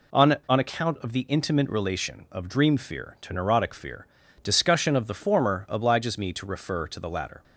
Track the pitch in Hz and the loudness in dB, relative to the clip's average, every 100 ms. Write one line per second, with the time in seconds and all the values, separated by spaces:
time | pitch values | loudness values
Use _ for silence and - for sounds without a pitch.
0 | _ 131 143 147 - 131 127 - 165 151 | _ 4 6 4 2 0 0 -2 -2 -2
1 | 113 123 123 147 - 147 139 107 95 92 | -4 -4 0 -2 2 0 2 0 0 -2
2 | - - - 98 90 123 151 139 - 67 | -4 -8 -10 -8 -4 2 4 4 0 -10
3 | - - - 90 95 113 92 - 69 58 | -10 -16 -8 -4 2 2 2 -6 -14 -14
4 | - _ _ - - - - 170 160 139 | -18 _ _ -10 -2 0 2 2 2 0
5 | 110 101 202 202 113 95 101 110 120 117 | 0 -6 0 2 2 0 -4 0 2 2
6 | 117 107 98 85 98 92 - 90 78 - | 0 -4 -4 -6 -8 -8 -6 -6 -6 -8
7 | 87 85 67 - _ | -6 -6 -8 -12 _